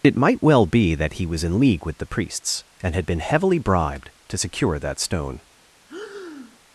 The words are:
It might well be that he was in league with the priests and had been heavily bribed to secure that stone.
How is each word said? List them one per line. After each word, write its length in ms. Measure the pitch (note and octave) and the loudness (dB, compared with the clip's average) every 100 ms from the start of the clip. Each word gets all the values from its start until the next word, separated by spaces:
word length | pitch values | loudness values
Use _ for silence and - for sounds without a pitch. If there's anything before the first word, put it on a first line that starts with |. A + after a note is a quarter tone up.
It 140 | D3 A#2 | 4 4
might 240 | D3+ B3+ | 2 4
well 240 | D3+ C#3 | 6 6
be 300 | F#2 A#2+ F#2 | 6 4 2
that 180 | D2+ D#2 | 2 -2
he 140 | - F2 | -2 -4
was 160 | E2 | -2
in 160 | E2 F#2+ | 0 2
league 260 | C3+ F2 | 4 2
with 140 | D#2+ D2 | -2 -8
the 80 | - | -6
priests 580 | - F2+ - - - - _ | -4 -4 -6 -6 -8 -10 _
and 140 | F#2 | -4
had 100 | F2 | -2
been 140 | E2 E2+ | -2 -4
heavily 400 | - D#3 F#3+ F3 | 0 0 2 0
bribed 500 | A2+ F#2 D2+ C#2 - _ _ | 2 0 0 -6 -14 _ _
to 80 | F#2 | -8
secure 440 | F2+ - A#2 D2 | -6 -2 -2 -2
that 180 | D2 C2+ | -4 -6
stone. 440 | - F2+ C#2 B1+ _ _ _ _ _ E4 G#4+ G4+ F4+ D4 A3+ A#3 _ | -4 -4 -4 -8 _ _ _ _ _ -16 -14 -16 -16 -16 -20 _ _